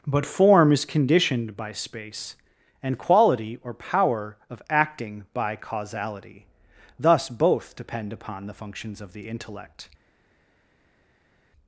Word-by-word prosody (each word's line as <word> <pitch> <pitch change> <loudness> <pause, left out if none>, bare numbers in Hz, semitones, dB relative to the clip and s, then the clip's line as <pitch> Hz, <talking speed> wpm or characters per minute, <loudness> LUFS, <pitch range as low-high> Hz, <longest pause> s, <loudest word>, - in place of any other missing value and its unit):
But 145 0 0
form 170 -1 +7
is 145 +1 +2
conditioned 135 - +2
by 110 -1 -9
space, 110 -2 -9 0.5
and 130 -2 -4
quality 130 - +3
or 120 -2 -10
power 110 - -1
of 120 - -14
acting 150 -9 -1
by 105 +1 -3
causality; 105 -1 -9 0.5
thus 165 +1 +4
both 120 -3 0
depend 110 -3 -9
upon 100 -2 -11
the 105 - -11
functions 105 0 -12
of 100 -4 -15
the 105 0 -14
intellect. 110 -2 -13
115 Hz, 120 wpm, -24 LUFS, 105-145 Hz, 0.5 s, form